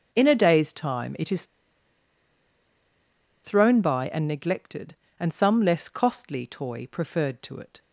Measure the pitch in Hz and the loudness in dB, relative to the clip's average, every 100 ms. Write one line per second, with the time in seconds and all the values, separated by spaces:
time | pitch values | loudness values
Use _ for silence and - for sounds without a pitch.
0 | _ - 269 262 185 160 151 - 147 123 | _ 2 4 6 6 4 2 -6 -6 -6
1 | 123 139 160 185 - _ _ _ _ _ | -8 -8 -6 -6 -8 _ _ _ _ _
2 | _ _ _ _ _ _ _ _ _ _ | _ _ _ _ _ _ _ _ _ _
3 | _ _ _ _ - 202 220 247 170 127 | _ _ _ _ -2 4 4 4 2 0
4 | 131 - 151 147 165 - _ - - - | -2 -4 -4 -4 -4 -6 _ -14 -14 -20
5 | _ _ 170 - 202 233 190 170 - - | _ _ -6 0 2 4 2 0 -4 -2
6 | 247 - - 139 123 - 131 120 123 - | -2 -2 -10 -10 -10 -10 -10 -8 -10 -8
7 | 160 170 143 123 - 131 - - _ | -6 -2 -4 -6 -14 -14 -16 -20 _